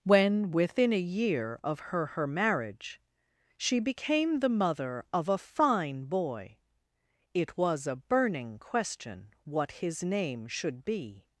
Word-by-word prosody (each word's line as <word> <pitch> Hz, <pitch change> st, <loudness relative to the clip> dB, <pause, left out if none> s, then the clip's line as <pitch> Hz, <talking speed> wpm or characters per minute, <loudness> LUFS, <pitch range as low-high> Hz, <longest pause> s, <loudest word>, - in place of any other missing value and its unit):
When, 200 Hz, +1 st, +6 dB
within 175 Hz, +9 st, +3 dB
a 185 Hz, -4 st, +1 dB
year 175 Hz, -, -1 dB
of 150 Hz, 0 st, -5 dB
her 170 Hz, -4 st, 0 dB
her 150 Hz, -, +1 dB
marriage, 145 Hz, -, -1 dB, 0.6 s
she 250 Hz, -, +2 dB
became 300 Hz, +5 st, +1 dB
the 265 Hz, 0 st, +3 dB
mother 150 Hz, -, 0 dB
of 175 Hz, 0 st, 0 dB
a 195 Hz, -, +4 dB
fine 180 Hz, -, +1 dB
boy 130 Hz, -, -4 dB, 0.8 s
it 170 Hz, -3 st, -1 dB
was 165 Hz, -5 st, 0 dB
a 135 Hz, -, -1 dB
burning 135 Hz, -, 0 dB
question 115 Hz, -, -4 dB, 0.2 s
what 150 Hz, -1 st, -2 dB
his 170 Hz, -2 st, -5 dB
name 175 Hz, -, -2 dB
should 125 Hz, +1 st, -4 dB
be. 115 Hz, -, -6 dB
175 Hz, 135 wpm, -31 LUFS, 130-210 Hz, 0.8 s, When